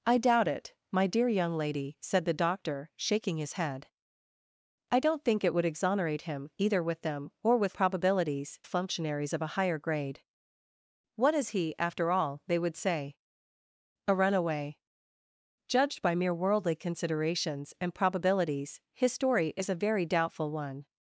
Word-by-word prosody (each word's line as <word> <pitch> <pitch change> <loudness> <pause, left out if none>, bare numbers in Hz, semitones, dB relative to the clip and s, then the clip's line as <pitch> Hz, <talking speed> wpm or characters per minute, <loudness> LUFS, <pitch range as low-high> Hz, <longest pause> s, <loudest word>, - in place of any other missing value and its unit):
"I 240 +2 +6
doubt 235 -2 +5
it, - - -4 0.2
my 190 0 +3
dear 230 +6 +2
young 175 -6 +1
lady," 150 -2 -3
said 185 -3 +1
the 170 - +2
doctor, 165 -3 -2
shaking 210 -5 0
his 150 -2 -5
head. 145 -6 -4 1.0
"I 250 - +5
don't 310 +1 +1
think 215 -4 +2
it 175 -3 +3
would 170 0 +2
exonerate 165 -1 0
him, 145 -3 -7
either 200 -2 +2
with 165 -1 -3
them, 145 -3 -4
or 235 +2 +6
with 200 -5 0
probabilities 185 -6 +1
functionaries 155 -5 -2
of 165 - -1
a 155 -1 -4
higher 185 -4 +1
grade. 145 -3 -3 1.0
What 275 +7 +4
is 280 -7 0
he, 170 -7 -1
after 170 0 0
all, 150 -6 0
they 175 -2 +2
would 170 -1 -2
say? 150 -6 -2 0.9
A 200 - +5
runaway. 170 -7 +1 0.9
Judged 275 +3 +2
by 175 -2 +3
mere 180 0 +1
worldly 185 0 +1
considerations 160 -3 -2
and 175 -1 -3
probabilities, 185 -6 +1
his 250 -2 +2
story 250 - +2
is 190 0 -3
a 190 +2 -1
very 210 -4 +2
doubtful 165 -2 0
one." 145 -2 -6
170 Hz, 155 wpm, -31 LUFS, 155-195 Hz, 1.0 s, I